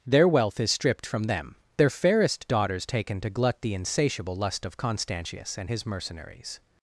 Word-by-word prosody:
Their 140 +7 +7
wealth 125 - +3
is 110 -3 +3
stripped - - +1
from 110 -1 -3
them, 80 - -4 0.2
their 145 -3 +6
fairest 185 +3 +3
daughters 95 -4 0
taken 105 -4 -3
to 110 - -4
glut 120 +3 0
the 110 -4 -3
insatiable 95 - -1
lust 100 0 -3
of 90 -3 -9
Constantius 105 -8 -5
and - - -9
his 115 -3 -4
mercenaries. 90 -6 -9
110 Hz, 175 wpm, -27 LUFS, 95-125 Hz, 0.2 s, Their